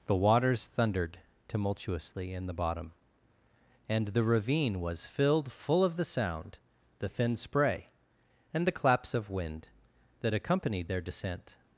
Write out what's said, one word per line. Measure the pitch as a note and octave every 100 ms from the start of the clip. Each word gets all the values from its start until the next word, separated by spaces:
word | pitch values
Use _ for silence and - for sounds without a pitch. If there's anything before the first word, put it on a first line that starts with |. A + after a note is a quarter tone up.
| -
The |
waters | F#2+ G2+ A#2 B2+ A#2+ -
thundered | - A2+ F#2+ E2+ - - _ -
tumultuously | G#2+ G2+ G2+ - E2+ - G2 F#2
in | F#2 F#2
the |
bottom; | E2+ E2+ E2+ E2 _ _ _ _ _ _ _ _ _ -
and | A2 G#2
the | G#2+
ravine | A2+ A#2 G#2 D#3 C3+ F#2+
was | E2+ E2+
filled | - - C#3 D#3 C3+
full | - - E3+
of | F#3
the | E3+
sound, | E3 - G2 D#2+ - - _ _ _ _
the | G2+
thin | - A#2+
spray, | A2+ - C#3+ C#3 F#2 - _ _ _ _ _ _
and | D#3+
the | F3
claps | - C#3 B2+ -
of | A#2+ G#2
wind, | F#2+ E2 D#2 - _ _ _ _ _
that | A2+
accompanied | G#2 - F#3 B2+ G2 E2+
their | F#2
descent. | E2+ - G2 F2+ - - _